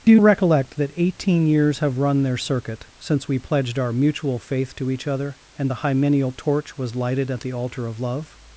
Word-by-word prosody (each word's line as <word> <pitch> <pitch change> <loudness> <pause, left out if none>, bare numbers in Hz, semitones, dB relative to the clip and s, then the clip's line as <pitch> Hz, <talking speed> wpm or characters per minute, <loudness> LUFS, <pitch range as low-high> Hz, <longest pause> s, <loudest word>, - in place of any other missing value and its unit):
Do 225 - +8
you 225 - +11
recollect 175 - +5
that 145 -1 -1
eighteen 175 -1 +2
years 150 -2 +3
have 145 -5 0
run 140 0 +2
their 130 -2 0
circuit 120 -4 -4
since 145 -3 -2
we 135 -2 0
pledged 135 -2 -2
our 125 -2 -1
mutual 140 0 0
faith 135 +1 -4
to 130 -1 -4
each 130 +3 -5
other, 140 0 -4 0.2
and 135 -2 -2
the 130 - -3
hymeneal 140 -2 +1
torch 150 0 -2
was 125 -4 -6
lighted 130 +2 -1
at 125 -3 -5
the 130 - -6
altar 125 0 -5
of 115 0 -8
Love? 130 +5 -5
135 Hz, 210 wpm, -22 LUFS, 125-150 Hz, 0.2 s, you